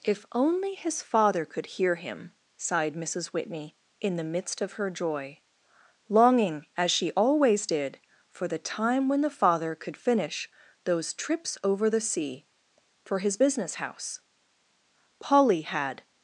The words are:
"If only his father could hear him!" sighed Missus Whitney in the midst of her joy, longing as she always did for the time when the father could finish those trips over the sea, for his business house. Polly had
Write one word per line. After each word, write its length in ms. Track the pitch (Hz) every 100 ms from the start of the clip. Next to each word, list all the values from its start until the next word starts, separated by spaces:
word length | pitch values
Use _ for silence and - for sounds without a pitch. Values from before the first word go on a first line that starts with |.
"If 220 | - 208 -
only 440 | 240 294 359 392
his 280 | 381 339 -
father 420 | - 220 208 180
could 300 | 151 - -
hear 220 | - 185 170
him!" 360 | 151 90 175 _ _ _
sighed 380 | - 170 156
Missus 380 | 156 165 180 170
Whitney 420 | 170 - 160 151 _ _ _
in 160 | 208
the 80 | 175
midst 380 | 160 170 202 -
of 120 | 190
her 180 | - 196
joy, 500 | 175 170 147 135 143 _ _ _ _ _ _ _
longing 580 | 214 240 254 196 151 - -
as 160 | 175
she 180 | - 170
always 540 | 185 233 302 269 208
did 340 | - 160 135 - _ _ _
for 180 | - 175
the 120 | 160
time 500 | - - 226 262 269
when 140 | 285
the 80 | 294
father 440 | - 190 170 160
could 220 | 160 - -
finish 540 | - 233 151 - - _ - _
those 300 | - 170 160
trips 420 | - - 330 - -
over 260 | 196 196 220
the 120 | 220
sea, 440 | 226 - 143 131 _ _ _ _ _ _
for 140 | - 190
his 200 | 202 196
business 380 | 277 277 175
house. 440 | - 135 - - - _ _ _ _ _ _ _ _ _ _
Polly 400 | - 285 269 175
had 420 | 151 175 139 127 _ _